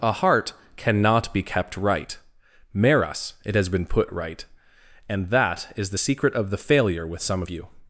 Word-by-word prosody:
A -, -, +2 dB
heart -, -, +3 dB, 0.2 s
cannot 110 Hz, 0 st, +3 dB
be 100 Hz, -, -1 dB
kept 90 Hz, 0 st, -4 dB
right 100 Hz, -5 st, -1 dB, 0.6 s
meras -, -, +2 dB
it 105 Hz, -, -4 dB
has 100 Hz, -4 st, +2 dB
been 90 Hz, -2 st, -1 dB
put -, -, 0 dB
right, -, -, -8 dB, 0.6 s
and 95 Hz, -3 st, -4 dB
that -, -, +1 dB
is 100 Hz, -2 st, -4 dB
the 100 Hz, -, -2 dB
secret 140 Hz, +4 st, +1 dB
of 105 Hz, -4 st, -2 dB
the 100 Hz, -, -2 dB
failure 100 Hz, -, +2 dB
with 85 Hz, +1 st, -9 dB
some 95 Hz, -2 st, -1 dB
of 90 Hz, -, -7 dB
you. 85 Hz, -2 st, -10 dB
100 Hz, 180 wpm, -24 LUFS, 90-105 Hz, 0.6 s, heart